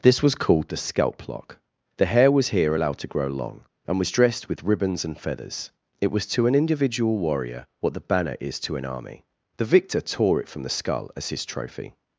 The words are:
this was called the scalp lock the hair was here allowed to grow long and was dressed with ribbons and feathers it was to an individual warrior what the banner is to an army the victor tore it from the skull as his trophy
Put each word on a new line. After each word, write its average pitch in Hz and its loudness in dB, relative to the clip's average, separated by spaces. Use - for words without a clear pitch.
this 127 6
was 143 4
called 80 2
the 80 -6
scalp - -4
lock - -14
the 95 2
hair 120 6
was 139 2
here 80 2
allowed 78 -2
to - -10
grow 71 -2
long 57 -8
and 92 0
was 92 0
dressed 120 2
with 80 -6
ribbons 95 0
and 78 -8
feathers 55 -8
it 101 2
was 101 0
to 117 0
an 127 4
individual 139 2
warrior 64 -2
what 78 0
the 85 -8
banner 87 0
is 67 -6
to 76 -6
an 65 -6
army 60 -10
the 113 0
victor 147 4
tore 90 0
it - -8
from 69 -10
the 64 -6
skull 57 -4
as - -8
his 71 -6
trophy - -10